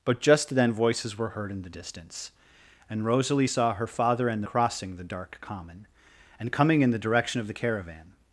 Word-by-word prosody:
But 125 -1 0
just 150 +1 +4
then 120 -3 +4
voices 115 -1 -1
were 115 -1 -4
heard 105 -2 -8
in 100 -1 -9
the 90 - -15
distance, 85 0 -12 0.6
and 110 0 -5
Rosalie 130 +3 +2
saw 120 -3 +1
her 115 +2 -5
father 120 +1 0
and 105 -3 -3
the - - -9
crossing 105 -5 -2
the 90 - -14
dark 90 +1 -11
common, 95 0 -14 0.5
and 120 +2 -7
coming 150 +1 +4
in 125 -3 +5
the 115 - -2
direction 120 +3 0
of 110 - -6
the 110 - -8
caravan. 95 -7 -6
115 Hz, 200 wpm, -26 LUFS, 100-125 Hz, 0.6 s, in